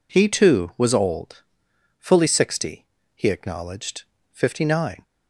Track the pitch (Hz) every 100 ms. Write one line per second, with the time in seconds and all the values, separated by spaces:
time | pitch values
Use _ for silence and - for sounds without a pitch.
0 | _ 185 208 - 196 113 87 - 120 117
1 | 95 80 87 - _ _ _ _ _ _
2 | - 180 160 - - - 80 - _ _
3 | _ _ 104 90 - 85 87 98 - -
4 | _ _ _ - 127 - 156 160 143 87
5 | _ _